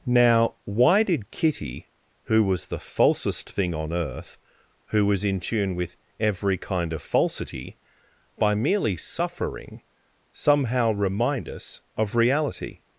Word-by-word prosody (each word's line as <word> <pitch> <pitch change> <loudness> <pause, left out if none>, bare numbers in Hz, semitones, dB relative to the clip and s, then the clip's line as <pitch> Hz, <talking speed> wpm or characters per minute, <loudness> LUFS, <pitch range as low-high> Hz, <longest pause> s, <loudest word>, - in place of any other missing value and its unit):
Now, 120 -2 +5
why 125 - +5
did 160 - -2
Kitty, 155 - -2 0.3
who 110 0 +4
was 95 -3 0
the - - -5
falsest - - +1
thing 90 -4 -1
on 80 +1 -4
earth, 80 -7 -4 0.5
who 105 -1 +2
was 100 -1 +2
in 95 -2 0
tune 100 -1 -1
with 90 0 -4 0.2
every 100 -3 0
kind 85 -3 -3
of 80 - -4
falsity, - - -1 0.6
by 105 -1 +3
merely 115 - +1
suffering - - -4 0.5
somehow 125 -5 +2
remind 105 +7 -1
us - - -6
of 110 +1 -1
reality? 135 +6 +1
105 Hz, 130 wpm, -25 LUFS, 95-120 Hz, 0.6 s, Now